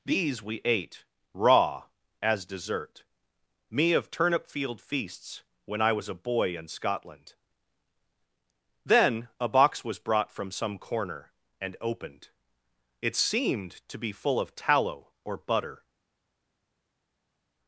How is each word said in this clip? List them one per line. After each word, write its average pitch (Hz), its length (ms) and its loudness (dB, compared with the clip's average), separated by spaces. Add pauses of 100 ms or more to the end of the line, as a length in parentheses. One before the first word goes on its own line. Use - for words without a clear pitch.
These 143 360 -2
we 107 240 -8
ate 110 400 -2 (280)
raw 95 500 4 (380)
as 107 240 0
dessert, 92 580 -8 (680)
me 160 240 0
of 139 160 0
turnip 170 380 0
field 127 340 -6
feasts - 640 -8 (220)
when 107 140 -6
I 110 140 4
was 101 160 -2
a 95 60 -6
boy 101 420 0
in 80 100 -12
Scotland. 82 680 -6 (1500)
Then 135 440 4 (120)
a 123 80 0
box 131 380 4
was 113 140 -4
brought 107 320 2
from 98 180 -6
some 101 300 -4
corner 90 520 -6 (300)
and 92 180 -8
opened. 82 500 -6 (720)
It 117 140 -4
seemed 147 760 -4
to - 100 -12
be 107 120 -6
full 127 280 -2
of 95 160 -6
tallow 104 540 0 (140)
or 101 140 -4
butter. 90 460 -2 (1800)